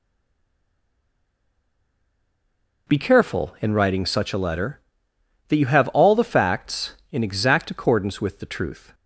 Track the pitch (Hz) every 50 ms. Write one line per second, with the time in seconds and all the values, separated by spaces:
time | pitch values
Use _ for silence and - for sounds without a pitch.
0 | _ _ _ _ _ _ _ _ _ _ _ _ _ _ _ _ _ _ _ _
1 | _ _ _ _ _ _ _ _ _ _ _ _ _ _ _ _ _ _ _ _
2 | _ _ _ _ _ _ _ _ _ _ _ _ _ _ _ _ _ - 147 143
3 | - - 254 247 - - - 92 76 87 - - - 107 107 107 101 95 95 95
4 | 95 - - 107 101 - - 98 95 87 82 82 95 139 151 _ _ _ _ _
5 | _ _ _ _ _ _ _ _ _ _ 156 156 139 120 151 143 127 - - 139
6 | 165 196 214 226 226 - - 131 104 90 95 - - - - - - - - _
7 | _ _ - 127 113 98 98 95 107 127 143 165 - - - - - 131 123 107
8 | 92 101 - - 107 95 - _ - - - - 92 73 - - - - - _
9 | _